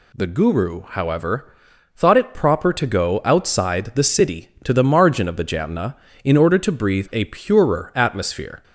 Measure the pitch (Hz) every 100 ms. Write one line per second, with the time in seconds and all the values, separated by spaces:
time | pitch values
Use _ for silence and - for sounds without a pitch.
0 | _ - 90 101 202 156 87 85 - 101
1 | 85 82 82 123 - _ _ _ _ _
2 | 170 233 240 - 151 156 180 - 135 101
3 | 85 98 - 170 - - 92 90 110 139
4 | 143 - 180 82 - _ - 127 135 156
5 | 180 135 90 85 78 80 78 82 104 -
6 | _ - 135 143 165 185 196 139 104 95
7 | 95 113 101 - - 208 151 82 - 127
8 | 117 98 92 - - - _